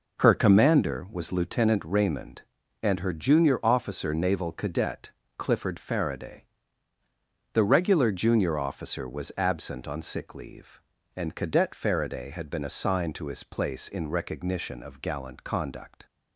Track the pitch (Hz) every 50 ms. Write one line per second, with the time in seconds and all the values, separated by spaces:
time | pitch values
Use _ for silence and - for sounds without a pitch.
0 | _ _ _ - - 120 95 - - 107 98 104 117 151 165 143 98 76 65 65
1 | 87 98 - 87 82 - 92 90 87 - - 123 113 110 110 98 - 78 92 104
2 | 104 95 78 60 52 53 - - - _ _ _ _ _ _ _ - 104 95 87
3 | 90 95 82 80 - 127 147 160 170 151 131 - - 110 123 127 - - 95 -
4 | - 80 78 80 87 92 98 85 90 85 - - - 95 82 127 107 78 - _
5 | - - _ _ _ _ _ - - - 120 - - 95 87 - - - 117 107
6 | 87 76 67 65 65 53 - - _ _ _ _ _ _ _ _ _ _ _ _
7 | _ _ _ _ _ _ _ _ _ _ _ 113 104 101 127 165 180 196 196 160
8 | 131 113 98 90 - 113 117 113 95 85 78 73 69 67 - - 80 - - 76
9 | 65 64 64 71 71 - - - 95 92 90 80 - - 71 65 - 73 71 80
10 | 80 - - 80 - - - 69 60 57 52 53 50 - - - _ _ _ _
11 | _ _ _ 92 87 80 - - 98 82 - 160 185 - - - - 107 92 82
12 | 76 67 71 64 64 69 76 87 80 73 82 78 71 71 - - - 98 95 92
13 | 87 82 76 - 82 71 69 - - _ - - 92 73 65 65 - - - 95
14 | 80 76 80 87 - - - 71 87 90 92 87 - - 67 60 60 71 67 67
15 | - 87 76 71 65 65 67 - _ - 113 92 80 71 64 62 - - _ _
16 | - _ _ _ _ _ _